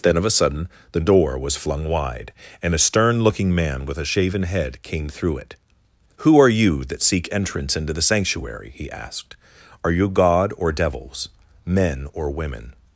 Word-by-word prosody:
Then 85 -1 +4
of 85 - +1
a 110 - +3
sudden 75 -3 +2 0.2
the - - -1
door 85 -6 +3
was 70 +3 -2
flung 75 +1 -5
wide, 70 -6 -5 0.3
and 85 0 -1
a 80 - 0
stern 115 +7 +4
looking 100 -4 +2
man 75 -6 -2
with - - -8
a - - -6
shaven 95 0 0
head 90 -2 -4
came 75 -2 -7
through - - -4
it. - - -16 0.6
"Who 155 -1 +6
are 135 -3 +9
you 105 - +2
that - - -10
seek 90 -3 +4
entrance 90 -10 -2
into 80 0 -4
the 85 - -7
Sanctuary?" 95 +3 0
he - - -12
asked; - - -11 0.5
"are 80 - +1
you 95 +4 +1
god 95 +1 +3
or 80 - -1
devils, 70 0 -5 0.4
men 85 -7 -1
or - - -5
women?" 70 -4 -9
85 Hz, 185 wpm, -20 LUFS, 75-95 Hz, 0.6 s, are